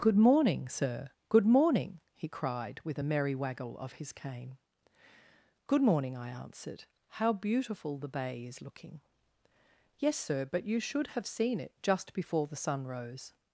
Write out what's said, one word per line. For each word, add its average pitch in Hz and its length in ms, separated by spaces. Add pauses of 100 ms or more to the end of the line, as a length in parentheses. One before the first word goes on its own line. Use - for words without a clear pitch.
"Good 214 160
morning, 220 500
Sir, 127 440 (180)
good 220 160
morning!" 240 540 (160)
he - 120
cried 123 560
with 156 140
a 143 60
merry 143 340
waggle 127 420
of - 220
his 147 140
cane. 127 420 (1120)
"Good 277 140
morning!" 143 340
I 120 140
answered, - 560 (340)
"how 226 140
beautiful 202 640
the 139 100
bay 127 380
is 123 160
looking." 143 400 (960)
"Yes, 294 180
Sir, 135 300
but 175 200
you 220 140
should 285 280
have - 180
seen 226 340
it - 220
just - 320
before 160 340
the 151 80
sun 139 320
rose." 123 460 (200)